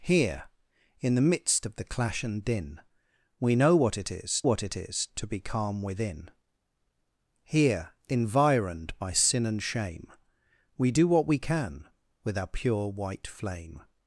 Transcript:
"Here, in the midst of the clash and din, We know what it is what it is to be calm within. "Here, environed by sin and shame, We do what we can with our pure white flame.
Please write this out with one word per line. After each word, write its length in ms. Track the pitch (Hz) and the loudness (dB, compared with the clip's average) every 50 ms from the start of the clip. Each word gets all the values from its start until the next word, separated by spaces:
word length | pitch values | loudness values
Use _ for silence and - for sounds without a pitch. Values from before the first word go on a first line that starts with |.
| - | 2
"Here, 460 | - 180 175 135 95 71 69 - - _ _ _ _ _ _ _ _ _ _ | 4 4 4 4 2 -2 -6 -10 -16 _ _ _ _ _ _ _ _ _ _
in 140 | - 123 127 | 0 2 4
the 80 | 123 | 4
midst 440 | 135 165 180 - _ - - - - | 4 4 4 2 _ 0 0 0 -2
of 100 | 104 - | -6 -8
the 80 | - - | -8 -10
clash 400 | _ - - 120 110 - - - | _ -4 -2 -2 -2 -2 -4 -4
and 200 | 117 104 107 101 | -4 -6 -4 -2
din, 380 | 127 117 101 78 71 78 - _ _ _ _ _ _ _ _ _ _ _ _ | -2 -2 -2 -4 -8 -12 -16 _ _ _ _ _ _ _ _ _ _ _ _
We 160 | 123 120 120 | 2 4 4
know 200 | 120 139 156 175 | 6 6 6 6
what 220 | 165 131 110 - | 6 4 2 0
it 140 | 104 90 - | -2 -8 -8
is 320 | 92 87 - - - - | -10 -10 -6 -4 -4 0
what 220 | - 139 113 - | 2 2 0 2
it 140 | 104 95 - | -2 -6 -6
is 320 | 92 87 - - - - _ _ | -8 -8 -8 -6 -8 -8 _ _
to 120 | - - | -10 -8
be 120 | 104 110 95 | -6 -8 -8
calm 440 | _ - - 113 107 104 104 101 98 | _ -4 -4 -4 -2 -2 -4 -4 -6
within. 480 | 98 95 95 113 104 82 73 78 - _ _ _ _ _ _ _ _ _ _ _ _ _ _ _ _ _ _ _ _ _ _ _ | -6 -4 -4 -4 -6 -6 -10 -14 -18 _ _ _ _ _ _ _ _ _ _ _ _ _ _ _ _ _ _ _ _ _ _ _
"Here, 500 | _ - 156 151 135 104 85 80 - _ _ _ - | _ 2 4 4 4 4 0 -4 -10 _ _ _ -2
environed 880 | 135 120 117 107 104 139 143 151 139 123 101 92 85 82 82 78 - | 0 0 0 2 4 4 4 6 4 2 0 -2 -6 -8 -8 -10 -8
by 160 | - 98 92 87 | -8 -8 -2 0
sin 320 | - - - - 123 117 | 2 2 2 2 0 0
and 160 | 113 110 104 | -2 -2 -4
shame, 500 | - - - 120 104 90 80 80 - - - _ _ _ _ _ _ _ _ _ _ _ _ | -4 -4 -4 -4 -6 -6 -8 -12 -16 -18 -20 _ _ _ _ _ _ _ _ _ _ _ _
We 140 | - 127 127 | 0 0 2
do 160 | 117 147 170 | 4 4 4
what 200 | 175 170 160 151 | 6 4 2 4
we 100 | 156 151 | 2 0
can 540 | 135 - - 165 214 - 85 71 69 - _ _ _ _ _ _ _ _ | 0 0 -2 0 -2 -2 -6 -8 -14 -16 _ _ _ _ _ _ _ _
with 140 | 110 98 | -4 -4
our 100 | 98 92 | -4 -4
pure 400 | - - - - 127 113 104 104 104 98 | -4 -6 -2 0 0 0 0 0 -4 -4
white 340 | 101 101 95 95 - - | -4 -6 -6 -6 -8 -12
flame. 560 | - - - 107 98 90 85 82 82 78 71 - _ _ _ _ | -16 -12 -8 -8 -8 -8 -8 -12 -14 -16 -18 -18 _ _ _ _